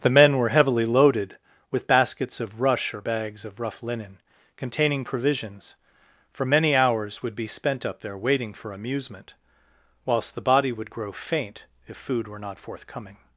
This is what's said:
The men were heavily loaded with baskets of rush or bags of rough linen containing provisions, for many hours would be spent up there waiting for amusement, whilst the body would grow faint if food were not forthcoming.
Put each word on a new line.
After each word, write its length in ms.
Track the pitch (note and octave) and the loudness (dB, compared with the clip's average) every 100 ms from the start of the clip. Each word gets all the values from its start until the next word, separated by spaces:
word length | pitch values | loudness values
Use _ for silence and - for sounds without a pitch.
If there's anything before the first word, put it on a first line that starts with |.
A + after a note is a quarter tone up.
The 80 | B2+ | 6
men 280 | C3 D3 C3+ | 8 8 6
were 120 | A#2 | 2
heavily 360 | C3+ C3+ A#2 | 4 4 2
loaded 520 | A2+ B2 C#3+ A#2 G2 - _ _ _ | 2 6 6 4 -6 -12 _ _ _
with 180 | B2+ - | -6 4
baskets 520 | C3 B2+ - B2+ - | 4 4 -2 -6 -6
of 200 | A2+ A2 | -8 0
rush 320 | C3+ A#2+ - | 0 2 -2
or 100 | G#2+ | -6
bags 440 | G#2 A2+ A2 G#2 | -4 -2 -4 -8
of 160 | A2 G2 | -14 -8
rough 240 | A#2 - | -8 -6
linen 340 | A#2 A#2+ G2 F#2+ _ _ _ _ | -6 -6 -8 -18 _ _ _ _
containing 480 | B2+ - D3+ C#3 | -6 0 0 0
provisions, 720 | B2+ B2+ C3+ C#3+ G#2+ G2+ - - _ _ _ _ _ | -4 0 0 0 -6 -12 -16 -16 _ _ _ _ _
for 160 | - C3 | -6 2
many 280 | D3 D#3 | 2 4
hours 480 | C3+ C3 A2+ G#2 - | 4 4 2 -4 -6
would 120 | A#2+ | -8
be 140 | G#2+ A2 | -6 -6
spent 360 | - D3 C3 | -2 -2 -2
up 160 | A#2 - | -6 -6
there 180 | G#2+ G2 | -10 -4
waiting 340 | A#2 C#3 A2+ | 0 0 -2
for 200 | - A2+ | -10 -12
amusement, 640 | G2 A2+ C#3 C3 F#2+ - _ _ _ _ _ _ _ - | -8 -6 -6 -6 -12 -20 _ _ _ _ _ _ _ 0
whilst 300 | A#2 - - | 0 0 -4
the 40 | |
body 300 | A2 C3+ C3+ | 2 4 2
would 180 | A2 A2 | -4 -8
grow 200 | - G#2 | -8 -10
faint 540 | - - D#3+ G#2+ - - _ - | -10 -4 -4 -4 -14 -20 _ -18
if 100 | G#2+ | -14
food 320 | - B2 G#2+ | -4 -4 -4
were 120 | G#2 | -10
not 200 | G#2 F#2+ | -10 -12
forthcoming. 580 | - F#2 - B2+ G2+ G2+ _ | -12 -14 -12 -14 -14 -20 _